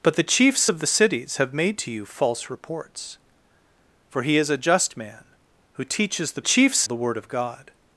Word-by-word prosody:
"But 165 Hz, -2 st, +3 dB
the 170 Hz, -, +2 dB
chiefs 260 Hz, -, +4 dB
of 220 Hz, -7 st, 0 dB
the 155 Hz, -, -5 dB
cities 145 Hz, -, +2 dB
have 135 Hz, -1 st, -1 dB
made 180 Hz, +8 st, -1 dB
to -, -, -5 dB
you 110 Hz, -3 st, -9 dB
false 120 Hz, +3 st, -4 dB
reports, 160 Hz, +5 st, -12 dB, 0.9 s
for -, -, -4 dB
he 150 Hz, 0 st, +2 dB
is 150 Hz, -1 st, +1 dB
a 145 Hz, -, 0 dB
just 180 Hz, +7 st, +2 dB
man, 110 Hz, -2 st, -15 dB, 0.5 s
who 130 Hz, -, -9 dB
teaches 185 Hz, -6 st, -2 dB
the -, -, -9 dB
chiefs 265 Hz, +1 st, +4 dB
the 120 Hz, -, -4 dB
word 120 Hz, -1 st, -4 dB
of 110 Hz, -, -11 dB
God. 120 Hz, -2 st, -7 dB
150 Hz, 195 wpm, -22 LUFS, 120-185 Hz, 0.9 s, chiefs